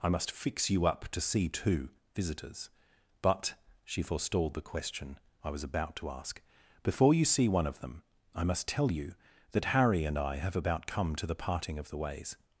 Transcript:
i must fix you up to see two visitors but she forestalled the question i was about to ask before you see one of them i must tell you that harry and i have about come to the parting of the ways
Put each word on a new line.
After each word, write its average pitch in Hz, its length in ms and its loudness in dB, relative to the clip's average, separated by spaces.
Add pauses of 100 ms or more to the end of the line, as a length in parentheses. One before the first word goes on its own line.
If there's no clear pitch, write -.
i 87 60 4
must 87 220 0
fix - 380 -4
you 92 160 4
up - 240 2
to - 120 -4
see 92 260 2
two 78 420 0 (260)
visitors - 560 -6 (500)
but - 320 2 (320)
she - 160 -4
forestalled 82 540 0
the 76 60 -6
question - 580 -8 (240)
i 76 80 -4
was 73 120 -4
about 78 340 -4
to 80 120 -6
ask 67 320 -10 (400)
before 131 320 6
you 165 100 6
see 131 240 4
one 90 200 4
of 69 140 -6
them 69 200 -12 (320)
i 85 100 -2
must 87 240 0
tell 143 240 0
you 76 220 -4 (380)
that - 260 0
harry 110 260 4
and 76 140 0
i 69 200 -2
have 90 180 -4
about 85 320 0
come 85 300 0
to 85 100 -4
the 80 80 -2
parting 82 420 -4
of 73 120 -8
the 78 80 -8
ways 73 400 -6 (240)